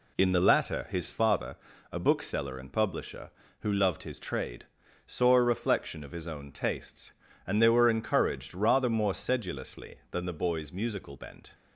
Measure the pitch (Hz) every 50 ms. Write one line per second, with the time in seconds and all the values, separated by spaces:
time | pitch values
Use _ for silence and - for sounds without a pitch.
0 | _ _ _ - 95 92 92 90 90 104 131 151 143 - 85 67 60 - - 90
1 | - - - - 110 110 104 - 60 62 71 _ - - - - _ _ - 87
2 | 87 135 151 147 - - - 78 69 67 65 65 65 67 - 110 110 98 82 78
3 | - - - 52 52 - _ _ - _ _ _ - 107 101 98 98 95 85 -
4 | - 80 71 - - - 123 113 87 65 60 58 - _ _ _ _ _ _ _
5 | _ - - - 123 123 127 127 123 120 117 - - 135 123 - - - - 80
6 | 73 69 78 85 76 85 78 73 71 71 - - - 113 85 67 - - - -
7 | - - _ _ _ _ - _ _ - 101 107 113 113 117 120 120 117 113 113
8 | 110 - 143 135 104 82 71 67 - - - 90 104 110 123 135 127 120 113 110
9 | 107 101 92 - - - 127 123 104 90 76 67 64 - - - 60 - - -
10 | _ _ - 90 90 90 85 78 90 87 82 80 78 71 85 95 110 117 104 95
11 | - 71 69 67 - 52 50 50 50 - - _ _ _ _